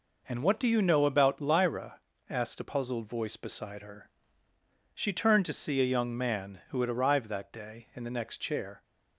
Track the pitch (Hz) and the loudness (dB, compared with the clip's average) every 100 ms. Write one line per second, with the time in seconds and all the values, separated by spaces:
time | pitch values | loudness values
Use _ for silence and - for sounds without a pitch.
0 | _ _ - 120 151 - 240 226 185 151 | _ _ -8 0 0 2 2 2 4 6
1 | 147 139 139 - 143 160 185 98 113 - | 6 6 4 4 0 2 2 0 -8 -16
2 | _ _ _ 135 120 - 120 143 127 117 | _ _ _ -4 -2 -4 -4 -4 -2 -4
3 | 110 120 110 - 110 - 104 104 104 104 | -4 -4 -4 -4 -4 -4 -6 -10 -12 -16
4 | - _ _ _ _ _ _ _ _ - | -20 _ _ _ _ _ _ _ _ -6
5 | - 180 226 208 175 139 - 135 127 127 | -4 0 2 4 2 0 2 2 4 2
6 | 120 120 127 104 98 98 - 131 123 120 | 0 -2 0 -2 -4 -14 -6 -2 0 2
7 | 131 143 113 101 - 117 107 113 - - | 2 2 0 -6 -6 -12 -12 -14 -14 -10
8 | 120 123 113 - - 147 98 101 _ _ | -6 -4 -6 -6 -4 -4 -6 -12 _ _
9 | _ | _